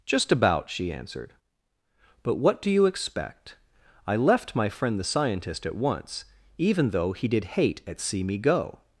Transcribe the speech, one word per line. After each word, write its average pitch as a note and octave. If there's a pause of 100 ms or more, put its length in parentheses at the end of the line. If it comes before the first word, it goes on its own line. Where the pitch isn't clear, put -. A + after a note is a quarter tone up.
"Just -
about," G#2+
she F2+
answered. B1+ (880)
"But A#2+
what D#3
do G3+
you G3
expect? - (480)
I G2+
left D#3+
my G#2+
friend A2+
the F#2
scientist F#2+
at -
once, A#2 (320)
even F3
though F2+
he B2
did A2
hate C3+
at E2+
see F#2+
me G2
go. C#3 (180)